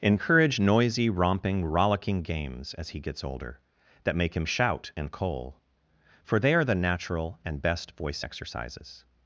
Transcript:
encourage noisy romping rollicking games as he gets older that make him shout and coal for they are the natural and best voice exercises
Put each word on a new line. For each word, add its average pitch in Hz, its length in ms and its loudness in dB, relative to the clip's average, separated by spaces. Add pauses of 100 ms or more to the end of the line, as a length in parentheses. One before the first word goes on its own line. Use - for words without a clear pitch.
encourage 127 560 4
noisy 113 520 4
romping 92 520 2
rollicking 95 600 2
games 71 500 -6
as - 160 -10
he 80 100 -8
gets 71 240 -8
older 64 360 -8 (440)
that 78 120 -2
make 85 200 0
him 82 100 0
shout 95 520 -2
and 76 140 -6
coal 67 460 -6 (680)
for 110 160 0
they 135 160 4
are 165 100 4
the 120 80 0
natural 87 720 -2
and 73 160 -4
best 82 380 -2
voice 73 260 -4
exercises - 840 -12 (200)